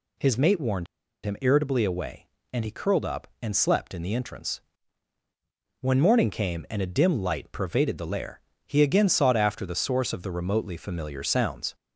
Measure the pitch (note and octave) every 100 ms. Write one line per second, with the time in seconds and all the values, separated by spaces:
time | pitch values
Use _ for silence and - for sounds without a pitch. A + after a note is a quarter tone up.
0 | _ _ C#3 A2+ D3+ G3 C3 F#2+ F2 _
1 | _ _ G#2 G2+ C3 D3 C#3 C3 G2+ F2+
2 | C2+ - _ _ _ B2 A2 - G3 F3+
3 | F#2+ C#2 - _ A2+ G2+ - E3+ - F2
4 | F2 A#2 - C2+ - - _ _ _ _
5 | _ _ _ _ _ _ _ _ C3 C3
6 | E3+ A#3+ A#2+ - F#2+ E2 D2 G#2 F#2 F#2
7 | F3+ C3+ F#2 D#2 - - F#2 B2 D3 E2+
8 | E2 F#2+ A1+ - _ _ _ D3 C#3+ F#3+
9 | G#3 - C3 A#2 G#2 - F2+ F2 - B2+
10 | B2+ F#2+ F#2 F2 F2+ G#2+ F#2+ E2 - E2+
11 | D#2 C#2+ C#2+ B2+ G#2 C2 - - _